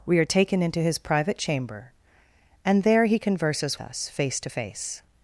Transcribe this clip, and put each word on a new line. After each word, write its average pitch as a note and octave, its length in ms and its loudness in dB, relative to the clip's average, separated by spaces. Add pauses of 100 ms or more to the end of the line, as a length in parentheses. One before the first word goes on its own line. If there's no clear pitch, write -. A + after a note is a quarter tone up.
We F3 120 4
are E3 80 4
taken F#3+ 380 2
into E3+ 160 -2
his D#3+ 180 0
private D#3 400 0
chamber, B2+ 560 -6 (720)
and G3 180 4
there A3+ 220 6
he G#3+ 140 2
converses D#3 600 -2
us - 300 -10
face C#3 320 -4
to - 80 -10
face. - 580 -8 (200)